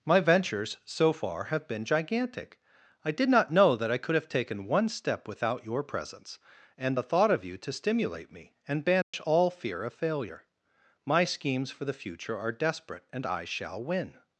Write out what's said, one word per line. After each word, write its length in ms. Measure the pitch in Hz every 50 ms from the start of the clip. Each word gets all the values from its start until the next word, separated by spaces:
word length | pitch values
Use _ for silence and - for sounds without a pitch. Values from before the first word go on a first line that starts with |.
| _
My 160 | 156 165 190
ventures, 580 | 165 165 165 196 180 - 113 101 107 - - - _
so 300 | - - - 160 160 156
far, 320 | - - 95 85 82 98
have 220 | - 156 156 156
been 180 | - 113 110 110
gigantic; 720 | - 156 156 160 - 220 233 254 - - - - - - _ _ _ _ _ _ _ _ _ _
I 60 | 156
did 180 | 156 160 262 254
not 220 | 262 233 185 -
know 240 | 156 185 202 170 123
that 160 | 110 117 113
I 80 | 120 -
could 160 | - - 160
have 120 | 156 -
taken 380 | - - 131 117 - 107 101 98
one 240 | 101 139 185 226 220
step 380 | - - - - 113 - _
without 380 | - 101 - 120 110 123 123 -
your 180 | 110 113 135 139
presence, 560 | - - 90 76 - - - - - - - _ - - - - _ _
and 180 | - 127 131 135
the 80 | 127
thought 300 | 117 - 156 175 208 220
of 120 | 190 113 95
you 140 | 90 90
to 160 | 95 - 143 139
stimulate 580 | - - 208 226 233 196 107 82 82 82 _
me, 220 | - - - - _ _ _
and 180 | - 143 156 147
banish 360 | 170 185 185 180 _ - -
all 280 | - 160 151 170 180 175
fear 340 | 175 - - 110 90 85 104
of 120 | 117 -
failure. 520 | _ 165 160 156 147 120 90 80 - _ _ _ _ _ _ _ _ _ _ _ _ _
My 180 | 131 147 170 180
schemes 480 | 170 - - - 143 131 127 135 131
for 140 | - - 143
the 80 | 139 127
future 440 | - - 98 85 87 - - 113
are 140 | 98 107 113
desperate 520 | 113 117 156 160 156 - _ - 85 90 _ _ -
and 120 | 127 -
I 200 | 85 90 85 85
shall 360 | 87 - - 95 80 90 104
win." 340 | 120 143 180 190 139 - - - _ _ _